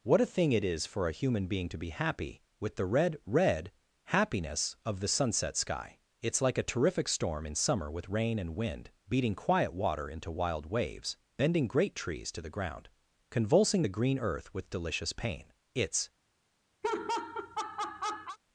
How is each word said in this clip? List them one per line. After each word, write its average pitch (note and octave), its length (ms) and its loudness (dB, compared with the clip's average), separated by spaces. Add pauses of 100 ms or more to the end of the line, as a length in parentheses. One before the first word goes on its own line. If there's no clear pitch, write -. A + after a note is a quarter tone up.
What D3 180 6
a A#3+ 100 2
thing E3 200 4
it A2 120 4
is F#2 240 0
for F#2 200 0
a D#2+ 100 -2
human A#2 280 0
being F2+ 240 -2
to - 80 -8
be E2 120 -6
happy, F#2 520 -4 (200)
with G#2 160 -4
the G2+ 80 2
red, D3+ 400 2
red G2+ 480 2 (300)
Happiness F#2 840 -2
of G2 160 -4
the G2 80 0
sunset A2 480 0
sky! - 420 -4 (220)
It's - 200 0
like C3 160 2
a A2 60 0
terrific D3+ 460 2
storm D#2+ 360 0
in D2+ 80 -6
summer D#2+ 380 0
with E2 160 -6
rain A2 320 0
and E2 160 -4
wind, D#2+ 360 -4 (180)
beating A#2+ 260 2
quiet D3+ 380 2
water D#2 360 0
into E2 220 -8
wild E2 340 0
waves, D#2+ 520 -4 (180)
bending D3+ 320 2
great F3 280 2
trees A#1+ 360 -6
to F2 100 -10
the D#2+ 80 -10
ground, E2 380 -6 (420)
convulsing D#3+ 540 4
the A#2+ 80 2
green B2 300 0
earth F2+ 360 -4
with F#2+ 160 -6
delicious E2 440 -4
pain. D#2+ 400 -6 (200)
It's - 360 -2 (2500)